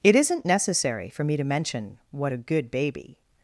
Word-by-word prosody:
It 205 +3 +9
isn't 300 +4 +4
necessary 185 -1 +2
for 150 - -5
me 150 0 0
to 145 - -1
mention 140 -6 -3
what 140 0 -3
a 125 - -4
good 120 0 -2
baby. 140 +2 -4
150 Hz, 190 wpm, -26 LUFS, 135-185 Hz, -, It